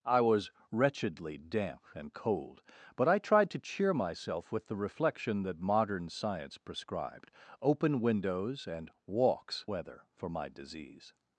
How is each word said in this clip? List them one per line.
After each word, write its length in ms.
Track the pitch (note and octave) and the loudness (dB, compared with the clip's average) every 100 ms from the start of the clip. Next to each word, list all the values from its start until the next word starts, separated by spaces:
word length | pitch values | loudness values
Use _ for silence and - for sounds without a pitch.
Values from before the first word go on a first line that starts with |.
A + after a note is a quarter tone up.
I 180 | A#2+ B2 | 4 4
was 300 | A#2 G#2+ F#2+ _ _ | 6 4 2 _ _
wretchedly 640 | A2 C#3 - A2+ F2+ E2 D2+ | 2 2 2 -4 -4 -8 -8
damp 480 | D#2 A2 F#2+ B1+ - | -4 -2 -2 -6 -14
and 180 | E2 D2 | -12 -12
cold, 480 | - A#2 F#2 C2 B1 - - - - | -4 0 0 -2 -14 -20 -20 -18 0
but 120 | C3+ | 4
I 100 | G3+ | 4
tried 320 | - G#3+ G3+ | 6 6 6
to 80 | C#3 | -2
cheer 340 | - - G3 | -8 0 2
myself 600 | D#3+ F2+ E2 - E2+ - | 2 -2 -4 -4 -4 -2
with 140 | A2 _ | -6 _
the 100 | G2+ | -4
reflection 680 | G2+ - D#3 - - G#2 | -4 0 0 0 -2 -2
that 180 | F#2+ E2 | -2 -2
modern 480 | F#2 G#2+ G#2+ F#2+ E2+ | 2 4 4 -2 -4
science 500 | - G#2+ F2+ C#2+ - | -6 -4 -4 -8 -12
prescribed 720 | - D#2+ - F2+ C2+ B1+ - - - - | -12 -12 -6 -6 -6 -10 -20 -20 -20 -2
open 400 | C3 D3 D#3+ C#3 | 0 2 0 2
windows 680 | A#2 G#2+ F#2+ F2+ G#2 C#3 - | 2 2 0 -2 -2 -6 -8
and 240 | E2 D#2+ _ - | -8 -10 _ -6
walks 600 | G#2 B2+ - - - - | 2 2 2 -6 -12 -6
weather 380 | F#2+ D2 B1+ _ | -6 -6 -14 _
for 140 | _ F2 | _ -6
my 200 | E2 C#2+ | -6 -6
disease. 680 | C2 C#2 D#2+ C2+ C2+ - _ _ | -10 -14 -12 -14 -18 -20 _ _